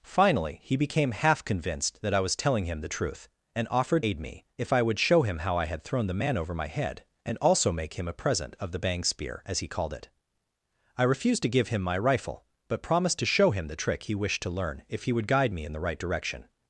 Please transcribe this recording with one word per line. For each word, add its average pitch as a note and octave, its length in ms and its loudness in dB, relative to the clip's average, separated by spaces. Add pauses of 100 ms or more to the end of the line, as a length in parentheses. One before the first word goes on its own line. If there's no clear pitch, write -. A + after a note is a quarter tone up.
Finally A2+ 580 4
he - 160 0
became C#3+ 340 2
half D#3 320 2
convinced E2+ 580 -2
that G2+ 120 0
I G2 80 4
was F#2 120 0
telling A#2+ 300 0
him E2+ 160 -4
the D#2+ 80 -6
truth - 400 -4 (260)
and A2+ 140 -2
offered C3 380 2
aid F2+ 140 0
me - 260 -10 (120)
if B2+ 160 0
I B2 80 4
would A2+ 160 2
show E3+ 240 6
him F#2 180 0
how F2 180 0
I E2+ 80 2
had E2 180 -6
thrown A#2+ 240 0
the F2+ 60 0
man A#2 240 0
over E2+ 180 -2
my D#2+ 100 -2
head E2+ 380 -4 (200)
and A2+ 160 -4
also D#3+ 320 4
make D#2+ 220 -4
him F2 140 -4
a E2+ 60 -6
present F2+ 460 -2
of F2 120 -6
the F2 80 -4
"bang F2+ 240 -2
spear," - 420 -4
as F#2+ 140 -4
he E2+ 80 -6
called D#2+ 260 -4
it. - 160 -14 (880)
I B2+ 60 2
refused C3+ 400 2
to A#2 60 0
give A#2+ 180 2
him G2+ 160 0
my F2+ 160 0
rifle, A#2+ 460 -2 (220)
but A#2+ 140 -4
promised F3 380 0
to A#2 60 0
show F#3+ 260 4
him F2 160 -4
the D#2 80 -8
trick - 280 -2
he G#2+ 120 -4
wished G2+ 260 -2
to F#2+ 80 -4
learn E2+ 380 -4
if - 160 -8
he C3 80 -2
would A2+ 160 0
guide C3+ 260 2
me D#2 120 -6
in D#2 60 -8
the D#2 100 -6
right E2 180 -2
direction. E2 480 -4 (220)